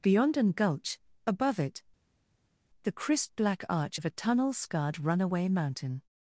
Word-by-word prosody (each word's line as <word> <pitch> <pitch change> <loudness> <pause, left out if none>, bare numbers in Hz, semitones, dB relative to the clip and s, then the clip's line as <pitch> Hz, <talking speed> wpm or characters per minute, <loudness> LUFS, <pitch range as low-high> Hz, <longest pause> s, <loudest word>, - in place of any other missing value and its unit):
Beyond 225 +10 +5
an 220 -10 +4
gulch, 180 -7 0 0.3
above 225 +1 +1
it, 140 -3 -3 1.0
the - - -1
crisp 300 -2 +1
black 205 -4 0
arch 160 -2 -1
of 160 - -6
a 165 - 0
tunnel 245 - +1
scarred 155 - -2
Runaway 180 +3 +1
Mountain. 140 -7 -2
185 Hz, 145 wpm, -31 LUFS, 155-225 Hz, 1.0 s, Beyond